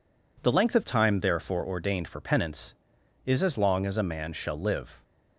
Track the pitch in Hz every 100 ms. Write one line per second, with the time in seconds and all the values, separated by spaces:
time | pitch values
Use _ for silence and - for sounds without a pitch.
0 | _ _ _ - 123 139 233 233 - 117
1 | 110 101 95 85 - 90 78 90 98 95
2 | 87 - - 147 82 78 - _ _ _
3 | _ _ - 131 185 110 101 95 98 98
4 | 95 78 80 80 - 76 101 80 60 -
5 | _ _ _